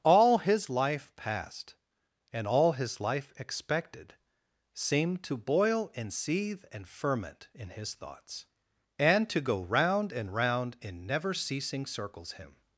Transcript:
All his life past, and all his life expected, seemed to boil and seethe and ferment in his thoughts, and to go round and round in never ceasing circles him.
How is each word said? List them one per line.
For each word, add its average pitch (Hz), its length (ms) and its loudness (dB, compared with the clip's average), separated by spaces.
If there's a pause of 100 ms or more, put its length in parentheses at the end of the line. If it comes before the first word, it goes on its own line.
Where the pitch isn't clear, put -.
All 214 360 8
his 208 280 2
life 135 480 -2
past, - 600 -6 (580)
and 110 140 -4
all 143 240 6
his 127 280 -4
life 127 380 -4
expected, - 800 -8 (580)
seemed 170 500 0
to 139 140 -4
boil 202 580 2
and 110 160 -6
seethe 190 600 -4
and 101 160 -12
ferment 113 640 -4
in 104 180 -12
his - 240 -10
thoughts, - 500 -14 (520)
and 196 320 4
to 160 120 0
go 113 220 0
round 170 500 2
and 107 200 -4
round 123 480 0
in 87 240 -10
never 156 280 -2
ceasing 135 520 -4
circles 101 480 -10
him. 69 260 -18 (180)